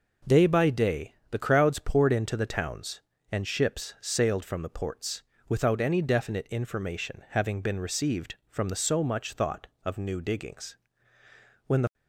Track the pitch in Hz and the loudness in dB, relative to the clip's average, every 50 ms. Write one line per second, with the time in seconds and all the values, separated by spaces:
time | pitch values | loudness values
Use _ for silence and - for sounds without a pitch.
0 | _ _ _ _ - 131 131 151 170 156 165 170 170 156 127 117 113 101 80 73 | _ _ _ _ 2 4 6 6 6 6 4 4 4 2 2 2 2 2 0 -2
1 | 80 - _ _ _ _ - - - - 135 139 151 151 147 - _ - - 139 | -6 -12 _ _ _ _ -8 -6 2 4 4 6 6 4 2 0 _ 2 4 4
2 | 143 135 123 113 110 - - 107 113 - - - 85 71 58 50 - - - - | 4 4 4 2 0 -2 -2 -2 -2 -2 -2 -4 -4 -4 -8 -10 -10 -12 -12 -12
3 | _ _ _ _ _ _ - 101 101 - - - 143 - _ - - - - _ | _ _ _ _ _ _ -4 -4 -4 -4 0 0 0 0 _ -4 -12 -12 -14 _
4 | - - - - 120 113 104 95 - - 101 87 80 80 _ - 95 80 - _ | -8 -4 0 2 2 2 2 -2 -4 -6 -6 -6 -6 -8 _ -6 -6 -6 -6 _
5 | - - - - _ _ _ _ _ _ 117 110 - 117 113 113 117 135 170 180 | -10 -10 -10 -10 _ _ _ _ _ _ -2 2 2 2 2 2 0 0 0 0
6 | 165 131 123 117 - - 110 98 - _ 113 117 120 - - 107 98 92 85 - | 2 2 0 0 0 -2 -6 -6 -4 _ -4 -4 -4 -4 -4 -6 -4 -4 -6 -6
7 | - - - - - _ - 110 104 110 101 98 95 107 98 95 90 90 - - | -8 -8 -10 -16 -18 _ 0 0 0 0 -2 -2 -2 -4 -2 -2 -4 -4 -4 -2
8 | 147 151 120 87 82 - - _ _ _ _ - 107 95 95 - - - 156 165 | 0 0 0 -2 -4 -8 -14 _ _ _ _ -4 -2 -2 -2 -4 -2 0 0 0
9 | 160 127 113 - - - - - 110 78 - - - _ _ _ _ 95 95 101 | 2 0 -2 -2 -4 -8 -2 -2 -2 -2 -2 -8 -14 _ _ _ _ -6 -4 -4
10 | 98 98 95 90 87 104 110 113 - 60 - - - - - _ _ _ _ _ | -4 -4 -4 -4 -2 -4 -4 -4 -6 -12 -12 -14 -16 -16 -16 _ _ _ _ _
11 | _ _ _ _ _ - - - - _ _ _ _ _ 135 131 123 117 _ _ | _ _ _ _ _ -20 -20 -20 -20 _ _ _ _ _ 2 2 2 0 _ _
12 | _ | _